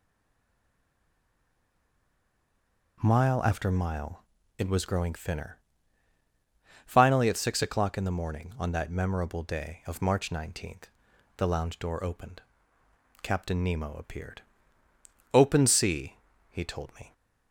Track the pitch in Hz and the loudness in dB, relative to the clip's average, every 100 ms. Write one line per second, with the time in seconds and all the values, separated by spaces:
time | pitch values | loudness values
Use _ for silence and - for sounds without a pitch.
0 | _ _ _ _ _ _ _ _ _ _ | _ _ _ _ _ _ _ _ _ _
1 | _ _ _ _ _ _ _ _ _ _ | _ _ _ _ _ _ _ _ _ _
2 | _ _ _ _ _ _ _ _ _ _ | _ _ _ _ _ _ _ _ _ _
3 | 110 117 131 127 - 101 98 92 87 78 | 4 4 4 2 0 0 0 0 0 -4
4 | 73 - _ _ _ - 98 95 - 92 | -8 -12 _ _ _ -6 -2 -2 0 -2
5 | 87 82 - 80 71 - _ _ _ _ | -2 -4 -6 -6 -6 -16 _ _ _ _
6 | _ _ _ _ _ _ _ - - 127 | _ _ _ _ _ _ _ -20 2 6
7 | 131 135 117 92 - - - - 98 - | 8 6 4 2 -2 -2 -2 0 -2 -2
8 | 95 87 82 78 80 101 90 85 82 90 | -2 -2 -4 -8 -12 -6 -2 -2 -2 -2
9 | 92 92 85 85 80 80 78 80 - 82 | 0 0 -2 -6 -6 -6 -6 -10 -10 -2
10 | 95 98 - 82 80 - 82 - - _ | 0 0 -2 -6 -8 -12 -14 -16 -20 _
11 | _ _ _ - 92 85 85 - 85 82 | _ _ _ -2 0 2 0 -4 -6 -4
12 | 90 85 87 90 _ _ _ _ _ _ | -4 -6 -12 -18 _ _ _ _ _ _
13 | _ _ - 95 - 90 90 82 76 78 | _ _ -4 -4 0 0 0 0 -4 -10
14 | - 71 - - - _ _ _ _ _ | -12 -12 -12 -16 -20 _ _ _ _ _
15 | - _ _ 123 139 151 135 - 107 76 | -20 _ _ 6 6 6 6 4 2 -2
16 | 67 - _ _ _ - 85 - 71 - | -6 -16 _ _ _ -8 -8 -8 -12 -16
17 | - _ _ _ _ | -20 _ _ _ _